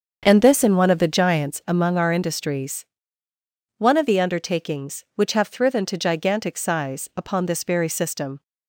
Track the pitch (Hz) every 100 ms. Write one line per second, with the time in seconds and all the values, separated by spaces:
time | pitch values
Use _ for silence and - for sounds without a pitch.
0 | _ _ 202 208 247 285 220 185 180 170
1 | 170 - 180 165 143 - - 175 175 180
2 | 170 170 170 - 156 139 135 - - _
3 | _ _ _ _ _ _ _ _ 220 302
4 | - 190 180 175 - 170 - 147 139 -
5 | _ - 208 220 202 - 254 254 190 180
6 | 180 165 185 208 196 - - 165 139 135
7 | - - - 190 180 170 - 175 165 -
8 | 165 - 139 139 _ _